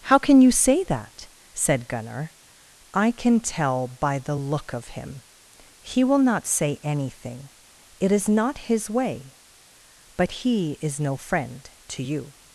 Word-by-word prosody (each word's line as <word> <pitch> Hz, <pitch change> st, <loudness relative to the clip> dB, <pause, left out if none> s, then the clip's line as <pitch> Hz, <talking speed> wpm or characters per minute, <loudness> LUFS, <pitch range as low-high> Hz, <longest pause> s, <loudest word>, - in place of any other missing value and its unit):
"How 270 Hz, +1 st, +6 dB
can 275 Hz, -1 st, +8 dB
you 255 Hz, -1 st, +9 dB
say 260 Hz, +9 st, +5 dB
that?" -, -, -7 dB, 0.3 s
said 135 Hz, -6 st, 0 dB
Gunnar. 125 Hz, +6 st, -9 dB, 0.6 s
"I 205 Hz, +5 st, +3 dB
can 240 Hz, -1 st, +2 dB
tell 135 Hz, -, -2 dB
by 140 Hz, +3 st, -3 dB
the 145 Hz, +3 st, -5 dB
look 145 Hz, 0 st, -5 dB
of 120 Hz, -1 st, -9 dB
him. 130 Hz, -1 st, -14 dB, 0.6 s
He 255 Hz, -, -1 dB
will 275 Hz, +2 st, +4 dB
not 245 Hz, -7 st, +2 dB
say 145 Hz, -4 st, +1 dB
anything. 135 Hz, -2 st, -7 dB, 0.5 s
It 195 Hz, +1 st, +1 dB
is 205 Hz, +1 st, +2 dB
not 220 Hz, +6 st, +1 dB
his 225 Hz, -2 st, -2 dB
way. 210 Hz, -, -4 dB, 0.8 s
But 180 Hz, -1 st, 0 dB
he 200 Hz, -, -1 dB
is 155 Hz, -2 st, -5 dB
no 140 Hz, -2 st, -3 dB
friend 135 Hz, -5 st, -5 dB, 0.2 s
to 135 Hz, -, -8 dB
you." 140 Hz, +1 st, -7 dB
155 Hz, 155 wpm, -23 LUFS, -, 0.8 s, you